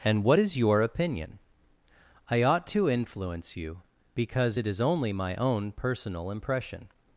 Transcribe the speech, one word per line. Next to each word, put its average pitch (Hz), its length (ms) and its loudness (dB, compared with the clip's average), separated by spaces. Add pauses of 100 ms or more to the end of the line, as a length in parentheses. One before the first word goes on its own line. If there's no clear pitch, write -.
"And 107 200 4
what 135 160 6
is 208 180 0
your 107 260 6
opinion?" 117 580 -4 (880)
"I 120 120 2
ought 156 260 2
to 196 220 2
influence 95 640 -4
you, 82 260 -8 (320)
because 120 440 0
it 113 120 -2
is 101 120 -2
only 127 340 0
my 95 220 -2
own 110 360 0
personal 95 600 -6
impression." 110 580 -6 (280)